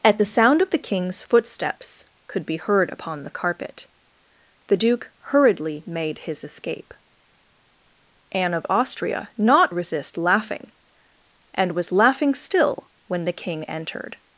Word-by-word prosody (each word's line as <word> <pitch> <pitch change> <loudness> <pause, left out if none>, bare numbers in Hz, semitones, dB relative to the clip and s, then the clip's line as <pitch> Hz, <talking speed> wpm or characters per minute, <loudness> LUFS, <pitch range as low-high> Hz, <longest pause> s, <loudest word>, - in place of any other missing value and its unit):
At 210 -1 +5
the 210 - +3
sound 230 - +5
of 380 - +2
the 330 - 0
king's 185 -4 -2
footsteps, 235 - +1 0.2
could - - -6
be 160 - -4
heard 195 +1 +1
upon 155 -3 -10
the - - -13
carpet, 175 -1 -6 0.8
the 200 - +3
duke 230 +4 +1
hurriedly 160 - +1
made 165 -3 -6
his 160 -3 -3
escape. - - -3 1.4
Anne 185 -2 0
of 165 -1 -3
Austria 250 +1 -1
not 220 -3 +5
resist 175 -5 0
laughing, 190 +6 0 0.8
and 185 -2 0
was 175 +1 -2
laughing 265 +9 +4
still 305 0 +1 0.2
when 175 -2 -4
the 175 - -2
king 160 -3 -8
entered. 160 0 -9
190 Hz, 140 wpm, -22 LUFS, 170-235 Hz, 1.4 s, At